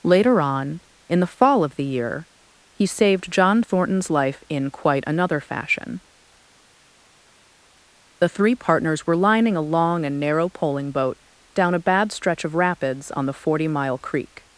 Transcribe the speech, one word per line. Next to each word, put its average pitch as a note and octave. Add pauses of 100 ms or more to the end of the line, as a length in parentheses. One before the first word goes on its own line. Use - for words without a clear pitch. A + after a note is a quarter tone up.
Later G3
on, C#3 (260)
in F3
the F3+
fall B3+
of C#3+
the C#3
year, C3 (480)
he G3
saved F#3+
John F#3+
Thornton's F#3+
life C#3
in C#3
quite C#3
another D#3+
fashion. - (2250)
The F3
three G#3+
partners D#3+
were E3
lining G#3+
a D#3+
long E3
and C#3+
narrow D#3
poling C#3
boat C3+ (360)
down F3+
a F3+
bad F#3+
stretch -
of D#3
rapids D3+
on C#3
the C#3
Forty D#3
Mile C#3
Creek. - (120)